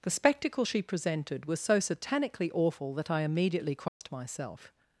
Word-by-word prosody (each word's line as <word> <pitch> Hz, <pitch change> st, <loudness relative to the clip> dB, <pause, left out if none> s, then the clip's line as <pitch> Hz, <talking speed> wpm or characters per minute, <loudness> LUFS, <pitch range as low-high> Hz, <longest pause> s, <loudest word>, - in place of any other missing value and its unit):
"The 185 Hz, -, -2 dB
spectacle 285 Hz, -, +4 dB
she 215 Hz, -2 st, +1 dB
presented 155 Hz, -6 st, -3 dB
was 165 Hz, 0 st, -1 dB
so 210 Hz, +2 st, +5 dB
satanically 200 Hz, -, 0 dB
awful 160 Hz, -5 st, +1 dB
that 155 Hz, +2 st, -4 dB
I 160 Hz, -1 st, +2 dB
immediately 160 Hz, -1 st, +1 dB
crossed 140 Hz, -, -9 dB
myself. 125 Hz, -2 st, -9 dB
170 Hz, 155 wpm, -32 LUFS, 150-210 Hz, -, so